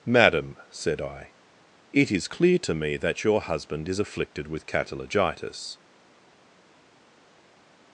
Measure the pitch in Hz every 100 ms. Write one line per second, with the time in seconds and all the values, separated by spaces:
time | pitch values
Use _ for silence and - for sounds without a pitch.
0 | - 120 98 80 69 65 - - 85 76
1 | 69 69 - _ _ _ _ _ _ 139
2 | 131 98 - - 175 180 - 80 76 71
3 | 87 73 110 104 90 82 - 76 80 95
4 | 101 - - - 76 78 - 82 - 69
5 | 65 104 87 73 - - - - _ _
6 | _ _ _ _ _ _ _ _ _ _
7 | _ _ _ _ _ _ _ _ _